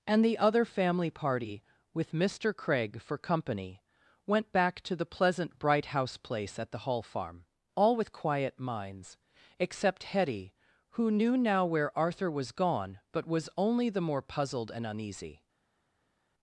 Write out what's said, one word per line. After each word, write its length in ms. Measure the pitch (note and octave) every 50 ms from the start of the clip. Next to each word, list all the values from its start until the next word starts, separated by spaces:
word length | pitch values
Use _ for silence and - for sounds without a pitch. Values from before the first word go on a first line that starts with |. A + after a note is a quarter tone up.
| _
And 180 | - G#3+ A3 A3+
the 120 | A3+ A3+
other 280 | - G3+ G#3+ A3 A#3 A#3
family 460 | - - G#3 F#3 F3+ F3 F3+ F3 D#3+
party, 500 | - - D3+ C#3 B2+ B2 A#2 G#2 G#2 G#2 _ _ _ _ _ _ _
with 200 | E3 D#3+ - -
Mister 400 | D#3+ F3+ G3+ - - - A3 G3
Craig 480 | - - - D3+ B2+ A2+ G#2+ G#2 A2+
for 160 | - - D3+
company, 640 | C#3 - - E3+ D#3+ - - A#2 G2 F#2+ F#2 F#2 - _ _ _ _ _ _ _ _ _
went 260 | - G3+ G#3+ - _
back 300 | - F#3 F3+ F3+ - -
to 140 | _ - F#3+
the 100 | D#3 E3
pleasant 540 | _ - - F#3+ F3+ F3+ - E3+ - _ _
bright 280 | - D3 D3 D3 -
house 300 | - C#3 C#3+ C3 A#2+ -
place 400 | - - - B2+ G#2+ G#2 G2 -
at 140 | - A2+ -
the 80 | - A2
Hall 220 | - C3+ B2 A#2
Farm, 440 | G#2+ - - A2+ F#2 E2 F2 F2 F2 _ _ _ _ _ _
all 200 | F3+ G3+ A3+ B3
with 160 | A3+ G#3 -
quiet 480 | - - - D#3+ D3 C#3 C#3 B2+ _ -
minds, 580 | B2+ B2+ A#2 G#2+ G2 G2 G2 F#2+ F#2 - - _ _ _ _ _ - _ _ _
except 440 | F#3 F3+ - - - F#3+ F3+ - -
Hetty, 500 | - - G3 F#3 D3 A2+ G2 F#2 F#2+ _ _ _ _ _ _ _ _
who 200 | - - A#3 A3
knew 260 | G#3+ G#3 A3+ A#3 B3+
now 280 | C4 B3 A3 G3 F#3+ F#3
where 320 | E3+ E3 D#3 D3 C#3 _
Arthur 340 | D3 D#3+ F3 E3+ - F#3+ F3
was 200 | D3+ C#3+ C3 A#2+
gone, 480 | - - F#3 F3 D3+ A2 F#2+ F#2+ F#2+ - _ _
but 140 | - E3 C#3+
was 220 | E3 E3 E3 D#3 - _
only 320 | - F#3+ A3 A#3+ A#3+ A#3+ A#3+
the 120 | G3 G3+
more 220 | E3+ D#3+ D3 C3+
puzzled 480 | - - - D3+ C#3+ B2+ C#3 B2 A2+ G#2+
and 160 | - A#2 A#2
uneasy. 560 | A2 G#2+ A2 A2 G#2 F#2+ - F2+ D#2 D2+ _ _ _ _ _ _ _ _ _ _ _ _ _ _ _ _ _ _ _ _ _